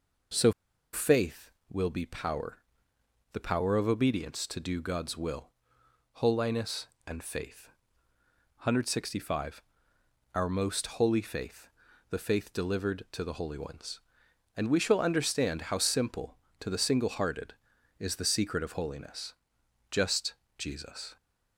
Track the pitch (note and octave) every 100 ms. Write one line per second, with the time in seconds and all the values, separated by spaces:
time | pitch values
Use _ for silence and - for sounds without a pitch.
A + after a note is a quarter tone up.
0 | _ _ _ - A#2 - _ _ _ -
1 | - C#3 E2+ - - _ _ F#2+ F#2 E2
2 | E2 - F2 D2 - - _ _ _ _
3 | _ _ _ - - E2+ F#2 G#2 G#2+ A2
4 | C3 G#2 D2+ - - - E2+ F2 E2 F2
5 | E2 - E2 - - _ _ _ _ _
6 | _ - A#2 A2+ A#2 A#2 A2+ - - _
7 | - E2 - - - - - _ _ _
8 | _ _ _ _ _ _ - B2 A#2+ A#2
9 | - G#2 - D#2 C#2+ - _ _ _ _
10 | _ _ _ F#2+ F2+ F#2+ G2 - - -
11 | A#2 A2+ - D2 B1 - - _ _ -
12 | _ F#2 - G#2 - - F2+ G2 G2 F#2
13 | - - E2+ D#2+ D#2+ C#2+ C#2 - - -
14 | _ _ _ _ _ - G#2+ D#3+ - G3+
15 | E3+ D#3+ - - A2+ E2 - F#2+ - C3
16 | A#2+ - - - _ _ - F#2 - C3
17 | A2+ - F#2 D2 - - _ _ _ _
18 | F#2 - F2+ - G2+ E2+ D#2 - D#2+ C#2
19 | - - - - _ _ _ _ _ G2
20 | F#2+ - - - _ - - C#2+ - -
21 | - - _ _ _